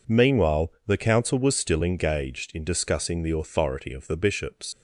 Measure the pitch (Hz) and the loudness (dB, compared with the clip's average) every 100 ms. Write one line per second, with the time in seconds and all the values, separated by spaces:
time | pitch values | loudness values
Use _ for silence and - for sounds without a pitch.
0 | - 113 131 131 82 76 80 _ - 101 | 2 4 6 6 4 2 0 _ -2 0
1 | 113 110 117 135 135 135 - 78 87 90 | 4 2 2 0 0 0 0 0 0 0
2 | 80 76 67 65 - 85 80 85 - 80 | 0 0 -4 -10 -10 -8 -4 -4 -2 -2
3 | - 85 82 80 78 - 76 67 - 65 | -2 -4 -2 -2 -2 -2 -2 -2 -10 -12
4 | - 82 101 - - _ - - | -6 -2 0 -2 -10 _ -16 -14